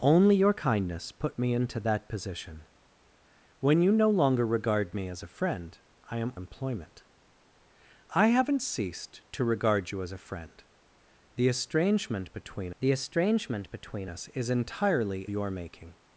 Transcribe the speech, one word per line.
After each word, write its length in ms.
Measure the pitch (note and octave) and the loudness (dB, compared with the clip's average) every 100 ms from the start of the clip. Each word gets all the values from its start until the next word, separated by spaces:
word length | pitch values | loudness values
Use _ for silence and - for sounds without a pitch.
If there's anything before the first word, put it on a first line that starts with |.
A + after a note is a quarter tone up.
"Only 340 | B2+ E3+ G3+ | 6 8 8
your 200 | G3+ G3 | 6 4
kindness 580 | G3+ C#3 G#2+ F#2 E2+ - | 2 2 2 0 -4 -10
put 260 | - D3 - | -6 -6 -2
me 160 | B2 | 0
into 280 | A#2+ B2+ A#2 | 0 0 -2
that 260 | G#2+ G#2+ _ | 0 -2 _
position. 640 | G#2+ G2 F2 - D#2 D#2 _ _ _ _ _ _ _ _ _ | -8 -6 -10 -12 -16 -18 _ _ _ _ _ _ _ _ _
When 220 | C3+ D#3+ | 2 4
you 100 | F3+ | 4
no 180 | G#3+ A3 | 4 4
longer 380 | G3+ C3+ B2+ A#2 | 4 4 2 2
regard 480 | A2+ A2 G#2+ G2 | 0 2 0 0
me 140 | G#2+ F#2+ | -4 -6
as 140 | F2+ | -8
a 120 | E2+ | -12
friend, 420 | - F#3 F2+ E2+ - _ _ - | -4 -4 -4 -8 -16 _ _ -10
I 100 | A#2 | -6
am 180 | A#2 | -6
employment." 680 | B2 F#2 - C3 A2+ D#2 - _ _ _ _ _ _ _ _ - - _ | -8 -14 -8 -6 -6 -10 -20 _ _ _ _ _ _ _ _ -20 -20 _
"I 120 | E3 A3 | 2 4
haven't 340 | A#3+ B3+ C#4 | 4 2 -2
ceased 600 | - - F#2+ - - - _ | -2 -4 -4 -6 -16 -20 _
to 100 | - | -2
regard 480 | A#2+ A2 A2+ G#2 F#2 | 0 2 2 2 0
you 100 | G2 | -6
as 120 | F2+ | -6
a 120 | F#2 | -10
friend. 380 | - F2+ D#2+ - _ _ _ _ _ _ _ | -10 -12 -12 -20 _ _ _ _ _ _ _
The 140 | - B2+ | 0 0
estrangement 800 | B2 - D#3+ F#3 G#3 - G#2+ F#2 | 0 -2 0 2 0 -2 -6 -6
between 420 | G2+ - - F2+ - | -12 -12 -8 -8 -2
the 140 | C3 | 0
estrangement 760 | C3+ - E3+ F#3+ A3+ - A2 G2 | 0 -2 0 0 0 -2 -8 -8
between 400 | - - G#2+ F#2+ | -14 -10 -8 -8
us 200 | F2 - C3 | -12 -10 -8
is 120 | A#2 | -2
entirely 800 | B2 A#2 - G3+ D3+ G#2 F#2+ F#2+ | -2 -2 -2 0 2 0 -4 -4
your 200 | G2+ G2+ | -4 -4
making." 440 | F#2 E2+ - E2 E2+ _ | -6 -8 -14 -20 -20 _